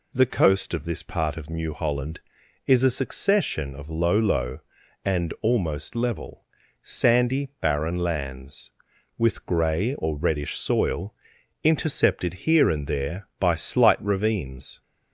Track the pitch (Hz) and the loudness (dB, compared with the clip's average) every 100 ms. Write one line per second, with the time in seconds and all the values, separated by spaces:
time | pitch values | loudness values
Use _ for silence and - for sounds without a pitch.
0 | _ 127 127 - 143 95 - 82 78 80 | _ 0 0 4 4 4 -2 -4 -2 -6
1 | - 87 78 - 73 82 80 76 80 71 | -4 -2 -2 -4 -6 -4 -4 -2 -2 -2
2 | 69 80 _ _ _ _ - 127 127 - | -4 -8 _ _ _ _ 2 4 6 2
3 | 131 - - 202 - - 69 69 73 80 | 2 0 2 2 0 -4 -6 -6 -6 -2
4 | 85 101 107 71 62 65 _ _ _ _ | 2 2 2 0 -2 -8 _ _ _ _
5 | 101 90 85 - 113 120 82 73 - 117 | -2 -2 -2 -2 0 2 0 -4 -6 -4
6 | 120 78 64 - _ _ _ _ - - | -2 -4 -10 -14 _ _ _ _ -4 2
7 | 123 120 123 131 139 _ 80 73 80 87 | 4 4 2 -2 -6 _ 0 0 0 0
8 | 87 78 67 65 67 - - _ _ _ | 0 -2 -4 -8 -12 -12 -14 _ _ _
9 | _ - 117 - - 85 80 80 110 139 | _ 0 0 0 -2 0 2 0 -2 -2
10 | 80 73 82 73 71 - - 117 78 67 | -4 0 0 0 -4 -6 -2 0 0 -2
11 | 101 _ _ _ _ _ 151 160 - - | -6 _ _ _ _ _ 0 0 -2 2
12 | 107 - 87 87 - 160 113 76 71 71 | 2 2 -6 -4 0 4 4 2 -2 -2
13 | 69 90 - _ 92 82 - - 113 - | -2 -6 -12 _ 0 2 0 4 4 4
14 | 101 98 110 107 67 65 - - _ _ | 0 0 0 -2 -4 -10 -12 -14 _ _
15 | _ | _